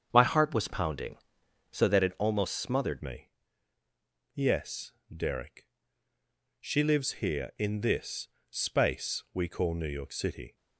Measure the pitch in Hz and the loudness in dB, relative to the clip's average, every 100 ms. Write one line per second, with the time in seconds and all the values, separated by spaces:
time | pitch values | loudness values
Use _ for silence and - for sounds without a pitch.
0 | _ 120 123 156 151 113 - - 82 71 | _ 6 6 4 2 0 -2 -2 -2 -2
1 | 58 50 _ _ _ _ _ - 107 98 | -6 -10 _ _ _ _ _ 2 4 6
2 | 92 - 107 104 98 - - 131 107 69 | 4 2 0 2 0 -4 -2 0 0 -4
3 | 69 62 - _ _ _ _ _ _ _ | -6 -8 -14 _ _ _ _ _ _ _
4 | _ _ _ - 135 80 - - - _ | _ _ _ 0 2 2 -2 -12 -12 _
5 | _ 82 80 65 62 - _ _ _ _ | _ -4 -4 -4 -8 -18 _ _ _ _
6 | _ _ _ _ _ _ - 147 151 151 | _ _ _ _ _ _ -2 0 2 2
7 | 135 - 95 73 65 - 104 104 113 85 | 0 -4 -2 -2 -4 -4 -2 0 0 -2
8 | - - - _ _ - - - 101 65 | -4 -12 -12 _ _ -8 -2 2 2 0
9 | - - _ 92 87 - 87 82 78 71 | -6 -8 _ -4 -4 0 -2 0 -4 -6
10 | 67 - 92 - 60 _ _ | -8 -4 -4 -4 -14 _ _